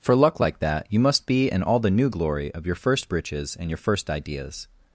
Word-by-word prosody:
For 125 - +4
luck 150 +5 +5
like - - +1
that, 75 -1 -2
you 105 - +1
must 140 +3 +4
be 130 0 +2
in 95 - 0
all 120 +5 +3
the 105 -4 +1
new 125 +8 +3
glory 75 - -3
of 85 - -11
your 90 0 -2
first 130 +9 -1
breeches 75 -4 -5
and 85 -1 -7
your 80 - -5
first 100 -7 -2
ideas. 75 -2 -7
90 Hz, 245 wpm, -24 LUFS, 75-125 Hz, -, luck